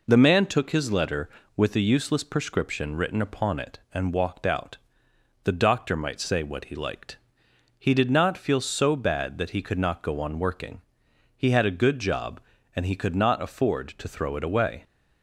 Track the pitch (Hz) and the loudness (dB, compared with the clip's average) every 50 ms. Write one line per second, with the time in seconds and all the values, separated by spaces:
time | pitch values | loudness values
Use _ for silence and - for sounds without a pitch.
0 | _ - 117 120 131 147 175 196 196 190 - 147 135 - - 160 143 120 104 90 | _ 6 8 8 8 8 8 6 4 2 0 -2 0 0 -2 -2 -2 0 0 0
1 | 80 71 73 73 76 - - - _ _ _ - 104 104 - 110 101 104 123 143 | 0 0 -2 -6 -6 -8 -14 -20 _ _ _ 0 0 2 2 2 2 4 2 2
2 | - - 156 143 - _ - 151 - - - 95 80 - - - 76 73 76 80 | 2 -2 -4 -4 -4 _ -6 -6 -6 -2 -4 -4 -4 -4 -6 -8 -6 -6 -4 -4
3 | 87 - - 107 107 - - - 110 104 90 - - - - - _ _ - 95 | -4 -2 -2 -4 -4 -4 -4 -4 -2 -2 -2 -4 -8 -10 -14 -20 _ _ -6 -4
4 | 95 92 82 90 90 90 - - - 92 78 - - - - - _ _ _ _ | -2 0 0 0 -2 -2 -4 -4 -2 -2 -2 -2 -6 -12 -20 -20 _ _ _ _
5 | _ _ _ _ _ _ _ _ _ 104 92 85 - 107 120 120 - - - 80 | _ _ _ _ _ _ _ _ _ -4 0 2 4 2 2 2 -2 -4 -4 -4
6 | 76 71 65 - - - 98 85 78 73 71 67 - - 73 76 73 64 - - | -4 -6 -6 -8 -4 -2 -2 -2 -2 -4 -8 -10 -10 -10 -8 -6 -6 -6 -8 -10
7 | - - - _ _ _ _ _ _ _ _ _ _ _ _ _ - 135 131 131 | -16 -20 -20 _ _ _ _ _ _ _ _ _ _ _ _ _ 0 2 2 4
8 | 131 123 131 156 170 190 185 - - - 139 131 - - - - 139 143 156 135 | 4 4 4 4 4 2 0 -4 -2 0 0 0 0 -4 -2 0 2 2 2 0
9 | 113 92 78 71 69 65 71 85 87 - - 101 92 - - 90 92 87 85 - | 0 -2 -2 -2 -4 -6 -4 -6 -6 -4 -4 -6 -4 -2 -2 0 0 0 -2 -4
10 | - 85 76 73 76 76 78 80 90 92 - _ - - 87 87 _ _ _ _ | -4 -4 -4 -4 -4 -4 -4 -2 -2 -2 -2 _ -12 -14 -14 -18 _ _ _ _
11 | _ _ _ _ _ _ _ _ - 127 123 123 110 104 90 90 120 131 147 127 | _ _ _ _ _ _ _ _ 2 4 4 4 4 2 2 2 2 2 2 0
12 | 104 95 76 62 58 58 - - _ _ _ _ _ _ _ - 90 95 98 - | -2 -2 -2 -2 -4 -8 -12 -14 _ _ _ _ _ _ _ -4 -2 -2 -4 -2
13 | - 98 85 95 107 117 - - 90 - - - 135 113 80 65 67 - - - | -2 -2 0 2 2 2 2 0 -4 -10 -2 0 0 0 0 -2 -6 -10 -16 -12
14 | - - - - 78 69 71 73 78 80 95 117 113 69 55 - - _ _ _ | -12 -12 -6 -4 -4 -4 -4 -4 -4 -2 0 0 0 0 -4 -10 -20 _ _ _
15 | _ _ _ _ | _ _ _ _